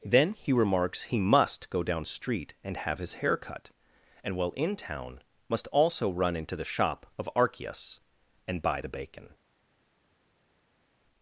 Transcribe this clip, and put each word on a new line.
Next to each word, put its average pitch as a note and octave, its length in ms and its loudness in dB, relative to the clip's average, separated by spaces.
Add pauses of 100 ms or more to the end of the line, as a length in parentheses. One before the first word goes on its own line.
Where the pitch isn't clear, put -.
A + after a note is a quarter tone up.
Then C3+ 300 6
he - 180 -4
remarks G2 520 2
he A#2+ 160 -2
must G#2+ 500 4
go - 140 0
down E2 220 -2
street - 580 -6
and F#2+ 140 -6
have - 220 -4
his - 160 -4
hair D#3 220 -2
cut, - 320 -12 (540)
and F#2+ 140 -4
while F2+ 160 0
in F#3+ 240 -2
town C2 440 -8 (280)
must - 200 -2
also C#3+ 420 4
run F2+ 260 2
into D#2+ 180 -4
the E2 100 -4
shop - 420 0 (100)
of - 180 -6
Archias - 640 -2 (480)
and F2+ 160 -4
buy C#2+ 180 2
the C2 100 -8
bacon. - 420 -10 (1900)